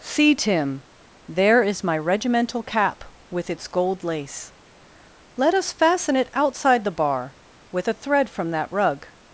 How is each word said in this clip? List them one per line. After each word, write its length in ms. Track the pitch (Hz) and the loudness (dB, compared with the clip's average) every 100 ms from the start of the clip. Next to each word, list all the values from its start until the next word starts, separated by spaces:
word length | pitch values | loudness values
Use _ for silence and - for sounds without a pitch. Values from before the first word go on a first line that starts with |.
"See, 300 | - - 302 | -4 2 4
Tim, 500 | 285 220 175 139 135 - _ - - - | 4 2 0 0 -6 -12 _ -20 -20 -8
there 320 | 160 196 240 | 2 4 6
is 220 | 202 202 | 2 -2
my 140 | 185 156 | -2 -2
regimental 640 | 156 208 247 233 240 240 | 0 0 0 0 0 -4
cap, 400 | - 220 196 - - - - | -4 0 0 -2 -20 -20 -8
with 220 | 175 170 | -6 -6
its 160 | 160 - | -8 -4
gold 360 | 180 180 185 | -2 0 -2
lace. 480 | 170 160 139 - - - - - - - - - - - | -4 -6 -8 -14 -16 -20 -20 -20 -20 -20 -20 -20 -16 0
Let 160 | 285 | 2
us 180 | 381 - | 2 -2
fasten 440 | - 320 359 - | 0 2 2 0
it 140 | 262 240 | 0 0
outside 500 | 254 285 - 277 247 | 0 -2 0 2 2
the 80 | 202 | 2
bar, 440 | 170 147 131 131 - - - - | -2 -2 -2 -6 -16 -20 -20 -8
with 160 | 180 202 | -4 -4
a 80 | |
thread 360 | 214 277 285 254 | -4 0 0 0
from 200 | - 165 | -2 -4
that 220 | 160 147 | -2 -2
rug. 340 | 190 190 139 - - _ | 0 0 0 -12 -20 _